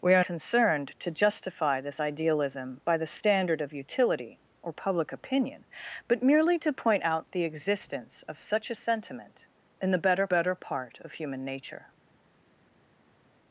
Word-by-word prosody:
We 180 Hz, +1 st, +7 dB
are 185 Hz, -, +6 dB
concerned 175 Hz, -, +2 dB
to -, -, -2 dB
justify 165 Hz, -6 st, +1 dB
this 145 Hz, +2 st, -5 dB
idealism 145 Hz, -4 st, -2 dB
by 170 Hz, -1 st, +2 dB
the 160 Hz, -, -4 dB
standard 185 Hz, -3 st, +3 dB
of 145 Hz, 0 st, -6 dB
utility 145 Hz, -, -1 dB, 0.2 s
or -, -, -8 dB
public 175 Hz, -6 st, -2 dB
opinion, 270 Hz, +1 st, -3 dB, 0.4 s
but 240 Hz, 0 st, +1 dB
merely 310 Hz, +6 st, +5 dB
to 305 Hz, -3 st, -1 dB
point 220 Hz, -7 st, +1 dB
out 160 Hz, -1 st, -1 dB
the 175 Hz, -2 st, -1 dB
existence 165 Hz, +6 st, -1 dB
of -, -, -12 dB
such 215 Hz, +2 st, +1 dB
a 235 Hz, -, -4 dB
sentiment 230 Hz, +3 st, -3 dB, 0.3 s
in 190 Hz, 0 st, 0 dB
the 185 Hz, 0 st, +1 dB
better 195 Hz, +1 st, +3 dB
better 180 Hz, +1 st, +2 dB
part 130 Hz, -8 st, -8 dB
of 165 Hz, -, -15 dB
human 135 Hz, -4 st, -7 dB
nature. 135 Hz, 0 st, -9 dB
175 Hz, 150 wpm, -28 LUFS, 150-215 Hz, 0.4 s, We